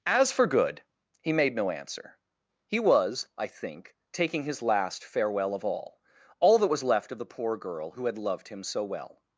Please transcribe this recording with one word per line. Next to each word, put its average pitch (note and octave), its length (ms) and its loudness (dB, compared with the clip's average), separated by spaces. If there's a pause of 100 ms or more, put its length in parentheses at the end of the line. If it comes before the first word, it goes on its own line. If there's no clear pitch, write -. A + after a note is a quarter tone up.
As A#3 260 4
for B3 160 4
Good, F#2+ 340 2 (400)
he D#3+ 100 -2
made D3 220 2
no G#2+ 160 -2
answer. - 480 -10 (480)
He G#3+ 140 -4
was, B2+ 480 4 (100)
I G#2+ 80 -2
think, - 500 -12 (160)
taking D#3+ 340 -4
his C#3+ 160 -6
last G2+ 420 0
farewell G2+ 500 -2
of G2 100 -6
all F#2 360 -6 (400)
all G#3+ 180 8
that G3+ 140 2
was D3 120 0
left A#2 280 2
of A#2+ 80 -10
the A#2 80 -8
poor A2+ 320 -4
girl E2 340 -6
who B2 140 -8
had G#2+ 120 -2
loved G#2 300 -4
him G2 160 -12
so - 180 -6
well. F#2 400 -8 (160)